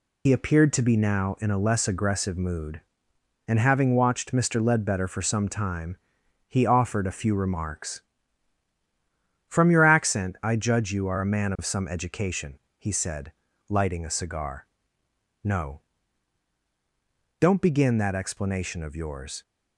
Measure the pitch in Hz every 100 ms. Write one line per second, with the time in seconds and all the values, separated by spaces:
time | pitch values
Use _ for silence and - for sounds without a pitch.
0 | _ _ 139 127 - 151 151 - 120 113
1 | 104 101 95 - 107 98 104 113 - 90
2 | 101 98 - 87 90 85 76 76 _ _
3 | _ _ _ _ - 113 131 135 135 123
4 | 123 120 - 127 117 117 113 117 104 95
5 | 92 - 90 107 101 - 98 87 82 90
6 | _ _ _ _ _ 131 110 123 120 107
7 | 92 - 110 98 95 85 80 76 - -
8 | _ _ _ _ _ _ _ _ _ _
9 | _ _ _ _ _ - 170 165 156 156
10 | - 107 92 - 107 113 113 117 101 101
11 | 95 95 98 104 101 92 - 104 87 85
12 | 87 - 98 - 71 69 _ _ 107 -
13 | 92 76 69 _ _ _ _ 101 98 87
14 | 80 - 87 82 71 67 _ _ _ _
15 | _ _ _ _ 104 98 73 71 _ _
16 | _ _ _ _ _ _ _ _ _ _
17 | _ _ _ _ 165 196 185 139 135 113
18 | 101 95 95 - 98 95 90 87 78 78
19 | 78 69 67 - _ _ _